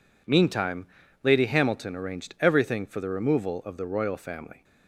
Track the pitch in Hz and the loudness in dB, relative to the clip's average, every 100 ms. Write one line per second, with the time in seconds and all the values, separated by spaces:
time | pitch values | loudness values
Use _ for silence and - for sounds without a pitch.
0 | _ _ - 151 175 110 92 90 92 _ | _ _ 2 4 4 2 -4 -6 -12 _
1 | _ _ 135 135 117 151 131 107 101 90 | _ _ 4 4 4 2 2 0 -6 -8
2 | 95 92 - - 170 156 123 113 95 104 | -8 -8 -12 2 4 4 2 -2 -4 -6
3 | 95 95 120 151 98 87 - 87 90 101 | -4 -2 0 0 0 -6 -8 -8 -6 -2
4 | 107 90 - 82 78 - _ _ | -2 -4 -10 -12 -14 -18 _ _